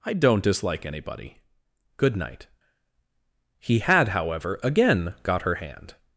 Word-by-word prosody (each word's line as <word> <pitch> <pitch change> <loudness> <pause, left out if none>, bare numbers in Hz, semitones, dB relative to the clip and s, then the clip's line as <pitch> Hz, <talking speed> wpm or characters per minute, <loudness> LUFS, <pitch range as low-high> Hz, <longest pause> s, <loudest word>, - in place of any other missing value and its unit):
"I - - -4
don't 130 - +3
dislike 100 -5 -1
anybody. 75 -1 -12 0.6
Good 135 -4 +2
night." 85 -9 -9 1.1
He 115 -1 +1
had 105 - +5
however 80 +4 -4
again 125 - +2
got 90 -2 -1
her - - -1
hand. - - -14
100 Hz, 125 wpm, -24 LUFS, 85-125 Hz, 1.1 s, had